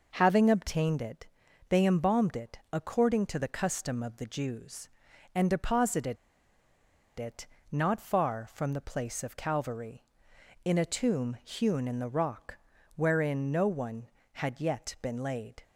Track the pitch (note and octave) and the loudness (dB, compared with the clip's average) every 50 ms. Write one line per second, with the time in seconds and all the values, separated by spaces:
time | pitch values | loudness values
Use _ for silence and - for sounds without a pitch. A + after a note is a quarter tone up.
0 | _ _ - - F3+ F#3 F3+ G#3+ A3 A3 A3 F#3+ - - - D#3+ D#3+ D#3+ D#3 C3+ | _ _ 2 4 6 6 8 6 6 6 6 4 2 -2 -2 0 2 2 0 -2
1 | A#2+ A2 - _ - - _ _ _ _ _ _ - _ F#3 F#3 F#3 F#3+ F#3 E3+ | -4 -8 -10 _ -18 -20 _ _ _ _ _ _ -2 _ 4 4 6 6 4 4
2 | D3+ F#3 G#3+ A#3+ A3+ F3+ - A#2+ A#2 - - - _ _ - D#3 - - - A#3+ | 4 4 4 4 2 0 -2 -6 -10 -10 -16 -20 _ _ -6 -6 -6 -2 2 2
3 | A#3+ A#3 A#3+ A3 G3+ - - D3+ F3 F3 - - G3 F3+ - - - C#3+ B2 A#2+ | 4 4 4 2 0 -2 -2 -4 -4 -4 -2 -2 -2 -2 -2 -4 -4 -4 -4 -4
4 | A#2+ A#2 A#2 - B2 A2+ - C#3 C#3 C3+ A#2+ A2+ A#2 - - - - - - _ | -4 -6 -8 -10 -10 -8 -4 -4 -4 -4 -4 -8 -10 -14 -16 -16 -16 -18 -20 _
5 | _ - - - - - _ F#3 F#3 F#3 F#3+ F3+ - - A3+ A#3+ B3 A3+ - D#3+ | _ -20 -20 -20 -20 -4 _ 2 2 2 2 2 2 0 2 2 2 2 0 -2
6 | B2 C3 A#2 _ _ _ _ _ _ _ _ _ _ _ _ _ _ _ _ _ | -2 -4 -8 _ _ _ _ _ _ _ _ _ _ _ _ _ _ _ _ _
7 | _ _ _ - A#2 A#2 _ - - - - _ _ - - D3 D#3 F#3 A3 - | _ _ _ -10 -10 -10 _ -14 -18 -18 -20 _ _ -6 -2 0 0 0 0 -2
8 | - - - F#3+ E3 C3 A2+ A2 A2+ - - - D3+ C#3 C#3+ C#3+ - - - C#3+ | -2 0 2 2 2 2 -2 -4 -8 -12 -8 -6 -4 -4 -4 -6 -8 -6 -6 -6
9 | B2 A#2 - - - A#2+ - - - D#3 D#3 D3+ C3+ C3 A#2 A2+ A#2 A2+ B2 - | -6 -4 -6 -8 -8 -8 -10 -6 -4 -2 -2 0 -2 -4 -6 -8 -8 -12 -14 -18
10 | _ _ _ _ _ - - - - - - - _ F3+ E3+ E3+ E3+ - - - | _ _ _ _ _ -20 -20 -20 -20 -20 -20 -6 _ 2 2 2 2 0 -2 0
11 | - B3 G3 C#3 B2 A#2+ A#2+ - _ - - - A#3 A3 F3+ C#3 B2 B2+ A#2+ B2 | 2 2 2 2 0 -2 -4 -8 _ -14 -4 0 0 2 2 0 -2 -2 -2 -4
12 | B2 A#2+ B2 D#3 E3 D3 A2 - _ - - _ _ _ _ _ _ _ - - | -4 -2 0 0 0 0 -4 -8 _ -18 -18 _ _ _ _ _ _ _ -4 0
13 | D#3 D#3+ D#3+ D#3+ D3+ D3 C#3 C#3 C#3 C#3 C#3+ E3 F#3+ G#3 F3+ C#3 B2 A2+ A2+ A2+ | 2 2 2 2 2 0 0 0 -2 0 0 2 2 0 0 -2 -6 -6 -6 -10
14 | A#2+ - _ _ _ _ _ - - C#3 B2 - D3 D#3+ C#3 A2 _ - - - | -12 -16 _ _ _ _ _ -4 -4 -4 -4 -2 -2 -2 -2 -2 _ -12 -12 -6
15 | - B2+ A#2 A#2+ C3 C#3 C3 A#2+ A2 G#2+ - - - _ _ | -6 -6 -4 -4 -4 -4 -4 -6 -8 -10 -16 -20 -20 _ _